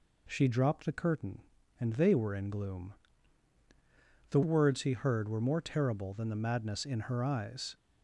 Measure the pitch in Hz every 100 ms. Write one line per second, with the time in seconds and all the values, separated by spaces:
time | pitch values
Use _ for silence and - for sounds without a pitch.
0 | _ _ - - 135 120 135 160 - -
1 | 170 156 98 98 - _ _ _ 117 113
2 | 180 156 107 98 98 104 101 92 92 -
3 | _ _ _ _ _ _ _ - _ _
4 | _ _ _ 143 160 160 147 131 143 120
5 | 135 113 104 110 120 160 - 156 139 101
6 | 95 101 113 107 113 120 110 101 143 120
7 | 107 123 131 131 104 127 - - _ _